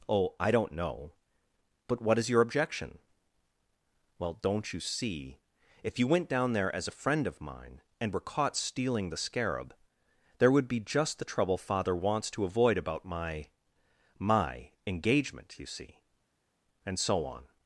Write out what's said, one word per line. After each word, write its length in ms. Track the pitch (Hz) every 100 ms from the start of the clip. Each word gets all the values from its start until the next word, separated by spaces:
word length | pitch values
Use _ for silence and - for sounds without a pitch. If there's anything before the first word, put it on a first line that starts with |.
| -
"Oh, 260 | 104 90 -
I 100 | 92
don't 220 | 113 107
know." 420 | 80 85 - 78 _ _ _ _ _ _ _
"But 160 | - 120
what 160 | 110 110
is 100 | 113
your 140 | 117
objection?" 560 | 117 143 160 - - - _ _ _ _ _ _ _ _ _ _ _ _
"Well 160 | 85
don't 400 | 82 - 104 -
you 60 | 85
see? 580 | - - 120 80 67 67 _ _ _ _
if 160 | 110 -
you 80 | 123
went 200 | 175 170
down 260 | 131 127
there 220 | 110 95
as 120 | 87 -
a 120 | -
friend 280 | 135 151 107
of 120 | -
mine 440 | 73 64 62 65 _ _
and 120 | 113
were 80 | 92
caught 360 | - - 139
stealing 560 | - - - 131 117 92
the 60 | 76
scarab, 580 | - 127 110 64 62 - _ _ _ _ _ _
there 100 | 127
would 180 | 139 123
be 120 | 120
just 400 | 104 143 156 -
the 60 |
trouble 340 | - - 92 92
father 360 | - 98 92
wants 360 | 90 95 107 -
to 140 | -
avoid 340 | 95 104 120 92
about 260 | 80 80
my 460 | 92 85 82 78 73 _ _ _ _ _ _ _
my 540 | 98 110 76 62 - _ -
engagement, 720 | 87 104 143 135 64 - -
you 80 | 67
see, 340 | - - - _ _ _ _ _ _ _ _ 101
and 100 | 95
so 260 | - 95
on." 240 | 69 60 65 _